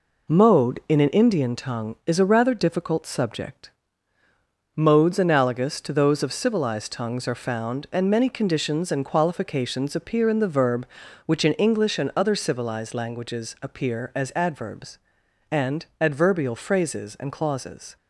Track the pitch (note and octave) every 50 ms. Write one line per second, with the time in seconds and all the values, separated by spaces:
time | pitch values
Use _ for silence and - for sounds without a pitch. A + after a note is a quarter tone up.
0 | _ _ _ _ _ - D3+ F3+ G#3+ A#3 G3+ D3 A#2+ A#2+ - - _ - D#3+ D3
1 | C#3+ C#3+ - G3+ A3+ B3 G3+ D#3 C3 A#2+ A#2+ - - C3 A#2+ A2+ A2 A2 A2+ _
2 | _ - E3 E3+ F#3+ F#3 A3 A3+ B3 C4 B3+ G#3 - E3 - F3 - - D#3+ -
3 | - - - - B2+ A2 - - - - - _ - - _ _ _ _ _ _
4 | _ _ _ _ _ _ _ _ _ _ _ _ _ _ _ D3+ D#3 D#3 D3+ D3+
5 | D#3 F3 F3+ G3+ F#3 F3 D#3 C#3 B2+ B2+ A#2+ B2 B2+ D3 - - - - C#3 D3
6 | C#3+ C#3+ D3+ D3 D#3+ C3 - - - B3 A3+ F3+ C#3 A#2 A2 G#2+ - - - -
7 | A#2+ A2+ A#2+ B2 - C3 A#2+ - - C3 B2 A2+ A2+ A#2 B2 C#3 D3 - - F#3
8 | F#3+ G3 G#3 A3+ B3+ B3+ - - A3 F#3 E3 D3 - - D3+ D#3 F3+ - E3 C#3
9 | C#3 - - D#3+ D#3 F3 F3+ - F#3+ - - C#3 B2 - - B2+ C3+ C#3 - E3+
10 | _ - - A#3 A3+ A3 A3 A3 G#3+ F#3+ D3 C#3 B2+ A#2+ A#2+ A#2+ B2+ _ - -
11 | - - - - _ - D#3+ - - D#3 D3+ - G3+ A3 A3+ G#3+ G#3+ G#3 - -
12 | C#3+ C#3 - - G3 G#3+ G#3 G3 - - C#3 B2 A#2+ A#2 A2 A2 A2+ A2 - A#2+
13 | A#2 A#2 A#2 A#2 A#2 - A#2+ A#2 A2+ - - _ - C3+ _ - C#3+ B2+ A#2 A2+
14 | B2 - _ C3+ C3+ C3 - E3+ F3 F3+ C#3 - A#2 G2+ G2 G2 - - - _
15 | _ _ _ _ _ _ _ _ _ _ D#3+ D3+ C3 C3 C#3+ E3 - _ _ _
16 | D#3+ D#3 C#3+ C3 E3 F#3+ G3 E3+ C#3+ B2+ A#2 - - - G3+ F#3+ F3 - - G#2
17 | G2+ G#2 - - - C#3 - - E3 D3+ C#3 B2+ - F2 D#2+ - - - - _
18 | _